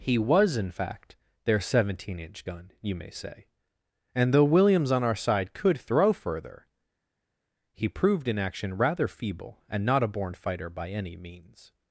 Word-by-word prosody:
He 125 -2 +1
was, 160 - +4
in 95 -5 -3
fact, 90 - -9 0.3
their 110 -2 +3
seventeen 100 -3 -1
inch 80 - -14
gun, 90 0 -12
you 100 -3 -4
may 85 -1 -11
say; - - -12 0.7
and 125 +1 +2
though 145 +1 +9
Williams 175 -2 +5
on 130 -1 +2
our 115 -1 +1
side 95 -1 -1
could 190 -4 +1
throw 210 +2 +4
further, - - -9 1.1
he - - -3
proved 185 -8 +1
in 110 -3 -1
action 95 0 -5
rather 150 +7 +2
feeble 100 -8 -10
and 105 -1 -3
not 135 +1 +3
a 115 - +2
born 100 -3 -6
fighter 90 -2 -7
by 85 0 -9
any 95 -4 -7
means. 85 0 -19
105 Hz, 170 wpm, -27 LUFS, 95-140 Hz, 1.1 s, though